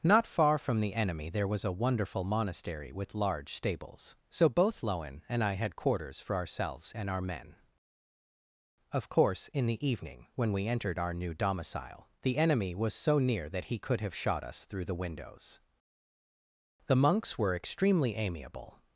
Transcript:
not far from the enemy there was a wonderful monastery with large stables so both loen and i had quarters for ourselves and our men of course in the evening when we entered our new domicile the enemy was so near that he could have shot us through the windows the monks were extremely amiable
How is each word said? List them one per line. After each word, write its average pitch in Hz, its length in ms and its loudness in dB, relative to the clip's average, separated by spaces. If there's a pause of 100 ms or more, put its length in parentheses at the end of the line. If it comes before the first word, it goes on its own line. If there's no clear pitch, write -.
not 202 220 6
far 151 320 4
from 117 240 2
the 104 140 0
enemy 85 340 0
there 98 180 0
was 101 160 0
a 92 160 0
wonderful 107 440 0
monastery 90 680 -2
with 98 220 -6
large 95 400 0
stables - 640 -4 (160)
so 160 180 4
both 185 320 2
loen 78 480 -4
and 120 140 0
i 101 100 2
had 98 220 -2
quarters 82 440 -2
for - 160 -4
ourselves 85 600 -4
and 104 140 -4
our 95 120 -2
men 76 340 -6 (1400)
of - 180 -2
course 117 440 2
in 127 140 0
the 117 180 -2
evening 80 500 -4
when 117 160 2
we 98 160 0
entered 110 300 -2
our 87 160 -2
new 87 200 -2
domicile 85 760 -4 (160)
the 127 140 2
enemy 127 380 2
was 92 180 0
so 151 260 4
near 117 300 2
that 92 160 -4
he 120 120 -4
could 110 240 0
have 101 120 -2
shot 85 300 0
us - 220 -8
through 95 200 -4
the 87 140 -2
windows 85 600 -6 (1300)
the 131 80 6
monks 151 420 4
were 95 180 2
extremely 151 600 2
amiable 82 680 -6 (140)